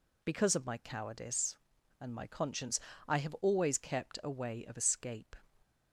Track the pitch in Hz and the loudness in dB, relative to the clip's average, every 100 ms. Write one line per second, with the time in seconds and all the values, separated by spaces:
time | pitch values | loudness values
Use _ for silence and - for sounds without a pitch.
0 | _ _ - 156 208 165 131 117 - 113 | _ _ -6 4 4 4 2 -6 -4 -6
1 | 107 113 117 - - - _ _ _ _ | -6 -6 -4 -2 -2 -6 _ _ _ _
2 | 127 117 120 - 147 - 123 - - - | -6 -6 -8 -2 -2 -2 0 -2 -2 -16
3 | - 147 151 - 196 196 165 135 - 131 | 0 2 2 2 4 6 4 2 0 -2
4 | - - 147 131 120 113 - 120 - - | -2 -6 -6 -2 -2 -4 -8 0 0 0
5 | 123 110 - - - _ _ _ _ | -4 -8 -10 -16 -16 _ _ _ _